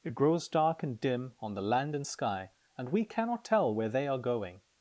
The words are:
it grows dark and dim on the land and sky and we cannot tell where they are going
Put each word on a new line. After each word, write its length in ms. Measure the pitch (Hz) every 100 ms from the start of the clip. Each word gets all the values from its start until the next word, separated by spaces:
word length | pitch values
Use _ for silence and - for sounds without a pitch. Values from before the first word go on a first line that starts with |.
it 120 | -
grows 320 | 117 143 165 -
dark 340 | 165 160 160
and 180 | 151 117
dim 340 | 135 123 127 -
on 140 | 110
the 80 | 98
land 340 | 101 123 143
and 140 | 147
sky 460 | 143 - 120 95 92 _ _ -
and 140 | 127
we 140 | 196
cannot 400 | 220 - 226 233
tell 280 | - 220 143
where 160 | 107 110
they 180 | 127 139
are 120 | 131
going 420 | 123 120 92 92 _ _